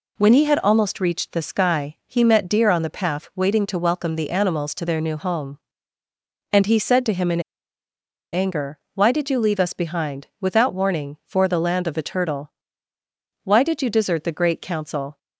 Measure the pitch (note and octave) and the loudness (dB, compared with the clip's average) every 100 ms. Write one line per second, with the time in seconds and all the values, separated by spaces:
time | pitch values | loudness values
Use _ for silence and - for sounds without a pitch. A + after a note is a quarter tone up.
0 | _ _ G#3 B3+ D4 D4 - A3 G#3 - | _ _ 6 6 4 2 2 2 0 -2
1 | F3+ E3 - E3+ D#3 - F#3 D#3+ C#3+ - | -2 -2 -4 -6 -4 -2 0 0 -4 -12
2 | _ A#3+ A#3 A3 F3 G#3 A3+ F3 D#3+ - | _ 0 4 4 2 2 2 2 -2 -4
3 | F3+ D3 - - F#3 G#3+ G3+ F3+ E3+ F3 | -4 -4 -8 -2 0 0 -2 -2 -2 -2
4 | E3 D#3+ D#3 F#3 G3+ D#3+ D3 - E3+ D#3+ | -4 -4 -2 -2 0 -2 -6 -6 -4 -2
5 | D#3+ D#3 F#3 E3+ C#3 C#3+ _ _ _ _ | -2 -4 -4 -4 -6 -12 _ _ _ _
6 | _ _ _ _ _ G3+ G3+ A3 - B3 | _ _ _ _ _ 0 2 0 4 2
7 | B3 F3+ F3 E3+ - _ _ _ _ _ | 2 -2 -2 -2 -6 _ _ _ _ _
8 | _ _ _ F3 F#3+ D#3+ C#3 C#3 _ - | _ _ _ -2 -2 -2 -6 -10 _ 0
9 | G#3 C#4 C#4 B3+ G#3+ G3+ F3+ - E3 E3+ | 2 2 0 0 2 2 -2 -2 -4 -2
10 | D3+ C#3 - _ F#3 A3 B3+ F#3 G3 F3 | -4 -6 -14 _ 0 2 2 0 -2 -2
11 | C#3+ D3+ _ F#3+ F#3 E3+ E3+ F3+ F3 D3+ | -6 -12 _ 0 2 2 0 -2 -2 -4
12 | - F#3 E3 C#3+ D3 _ _ _ _ _ | -6 -4 -2 -4 -8 _ _ _ _ _
13 | _ _ _ _ F#3+ G#3 C#4 D#4+ B3 A3 | _ _ _ _ 2 2 2 0 0 0
14 | G3 E3 E3 D3+ F3 E3 - E3 D#3 D3 | 0 -2 -2 0 0 0 -4 -6 -4 -6
15 | C#3 - _ | -6 -10 _